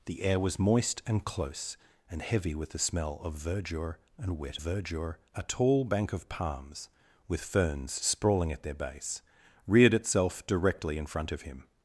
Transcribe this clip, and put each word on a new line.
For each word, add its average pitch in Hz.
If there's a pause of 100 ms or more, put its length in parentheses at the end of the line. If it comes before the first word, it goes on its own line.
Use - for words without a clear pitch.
The -
air 95
was 95
moist 110
and 107
close, - (320)
and 80
heavy 87
with 78
the -
smell 76
of 80
verdure 82 (180)
and 92
wet 71
verdure. 82 (160)
A -
tall 135
bank 101
of 92
palms, 71 (380)
with 87
ferns 73
sprawling 92
at 71
their 76
base, 71 (460)
reared 113
itself 95
directly 87
in 76
front 80
of 76
him. 67 (180)